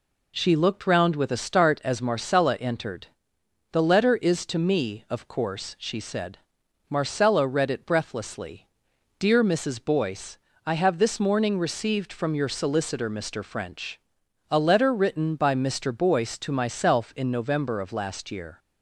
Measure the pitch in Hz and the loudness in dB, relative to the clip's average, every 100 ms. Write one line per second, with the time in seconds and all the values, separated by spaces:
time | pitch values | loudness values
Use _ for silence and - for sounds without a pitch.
0 | _ _ _ - 185 156 180 196 - 175 | _ _ _ -2 2 4 4 0 2 4
1 | 170 147 135 117 - 190 165 147 - 120 | 4 2 -2 -2 0 2 4 2 -4 -4
2 | 123 117 - 185 156 110 123 117 110 87 | -2 -4 0 2 2 0 -4 -6 -8 -10
3 | - _ _ _ _ _ _ 160 160 185 | -16 _ _ _ _ _ _ 0 4 4
4 | 247 240 170 175 - 170 170 196 117 104 | 4 2 2 0 -2 -2 0 0 -2 -6
5 | _ 120 - - 107 98 - - - 113 | _ -8 -6 -4 -4 -4 -12 -12 -10 -8
6 | - 117 90 98 _ _ _ _ _ 143 | -8 -8 -8 -12 _ _ _ _ _ -4
7 | 139 - 214 190 135 139 135 127 - 165 | -4 2 4 4 2 0 0 -2 0 0
8 | - 120 - - 85 90 _ _ _ _ | 0 -8 -8 -10 -12 -12 _ _ _ _
9 | _ _ 196 233 220 165 151 120 - 151 | _ _ 2 4 4 0 -2 -6 -2 0
10 | 101 98 - - _ _ - 160 185 170 | 0 -6 -16 -20 _ _ -6 2 2 2
11 | 214 - 196 208 214 196 165 - 220 208 | 0 2 0 2 0 0 -2 -2 -2 -2
12 | 180 - 165 151 139 - 147 151 - 127 | -4 -6 -2 0 -2 -2 0 0 -2 -4
13 | 113 107 - 107 98 117 90 87 - - | -4 -4 -6 -8 -8 -8 -8 -10 -14 -14
14 | _ _ _ _ _ 156 156 202 269 233 | _ _ _ _ _ 2 4 4 4 2
15 | 190 156 160 156 143 131 131 - 135 120 | 0 0 -2 2 2 2 0 -2 -6 0
16 | 185 139 117 - - 135 120 - 185 127 | 2 2 0 -6 -4 -2 -2 0 2 2
17 | - - 131 123 117 147 131 110 95 113 | 0 -6 -2 -2 -2 -2 -2 -4 -4 -4
18 | 98 - - 101 82 80 _ _ | -4 -8 -10 -10 -10 -16 _ _